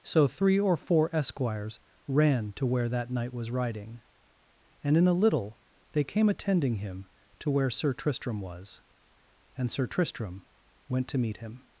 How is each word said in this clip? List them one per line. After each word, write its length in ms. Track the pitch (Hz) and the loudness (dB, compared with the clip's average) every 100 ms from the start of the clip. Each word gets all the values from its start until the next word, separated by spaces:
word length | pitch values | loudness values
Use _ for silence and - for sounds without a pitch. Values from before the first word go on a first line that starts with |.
So 240 | - 165 143 | 2 4 4
three 320 | - 196 190 | 4 2 4
or 160 | 202 | 2
four 340 | 165 - 165 156 | 0 2 2 4
esquires 680 | 160 139 - 123 107 107 - _ _ - | 0 -2 -2 -4 -2 -6 -10 _ _ 0
ran 460 | 139 151 127 107 | 4 4 2 -2
to 100 | - | -2
where 240 | 131 123 120 | 0 0 0
that 220 | 120 120 | -2 -2
knight 220 | 123 120 | -4 -4
was 180 | 123 113 | -6 -4
riding, 500 | 127 123 107 110 117 _ _ _ _ _ _ _ _ | -2 -4 -6 -10 -16 _ _ _ _ _ _ _ _
and 140 | 143 156 | 2 4
in 100 | 180 | 6
a 60 | |
little 440 | 180 214 156 104 - _ _ _ | 4 4 2 -4 -12 _ _ _
they 100 | 151 | -2
came 240 | 143 214 214 | 0 2 2
attending 480 | - - 190 135 | 2 0 2 2
him 300 | 110 101 92 95 _ _ _ | -2 -4 -8 -12 _ _ _
to 120 | 151 | -2
where 180 | 139 131 | 0 0
Sir 240 | - 147 | 0 -2
Tristram 480 | 127 156 131 127 107 | 0 -4 -4 -4 -6
was, 400 | 95 87 95 - _ _ _ _ _ _ _ - | -6 -10 -14 -18 _ _ _ _ _ _ _ -6
and 140 | 123 | -4
Sir 140 | - | -2
Tristram 580 | 123 - 131 - 101 95 _ _ _ _ - | -2 0 -2 -4 -8 -8 _ _ _ _ -4
went 180 | 127 127 | -2 0
to 80 | 135 | -2
meet 200 | 117 104 | -2 -4
him. 240 | 113 123 _ _ | -10 -14 _ _